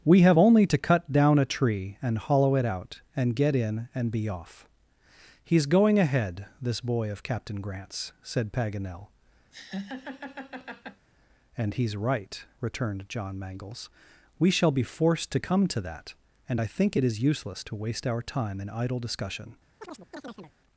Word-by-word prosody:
"We 175 +5 +9
have 180 -2 +8
only 215 +3 +9
to 150 -4 +2
cut 170 -2 +2
down 145 +1 +6
a 140 - +5
tree 105 -6 -2
and 115 -4 -1
hollow 135 +2 +3
it 130 - +2
out, 95 -6 -6 0.2
and 120 -3 0
get 145 +2 +2
in 115 -1 -2
and 120 -3 -2
be 110 -2 -3
off." 90 -4 -12 0.8
"He's 165 -3 +3
going 205 +7 +5
ahead, 115 - 0 0.2
this 120 -3 -3
boy 115 -3 -3
of 100 - -11
Captain 110 -4 -6
Grant's!" 95 -2 -8
said 115 -5 -4
Paganel. 100 -5 -6 2.5
"And 105 -3 -3
he's 115 -5 -2
right," 110 -1 -4 0.2
returned 105 -4 -5
John 100 -3 -8
Mangles. 95 +4 -12 0.5
"We 170 +4 +5
shall 175 -3 +4
be 135 -3 0
forced 165 +6 0
to 135 - 0
come 185 +6 +1
to 115 - -3
that, 80 -4 -12 0.3
and 120 -3 -2
I 115 - -1
think 195 - -1
it 135 - +3
is 115 -1 -1
useless 135 -10 -1
to 110 - -10
waste 110 +4 -5
our 115 0 -3
time 100 -4 -5
in 100 +1 -8
idle 120 +3 -4
discussion." 120 -1 -7
120 Hz, 160 wpm, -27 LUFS, 105-145 Hz, 2.5 s, We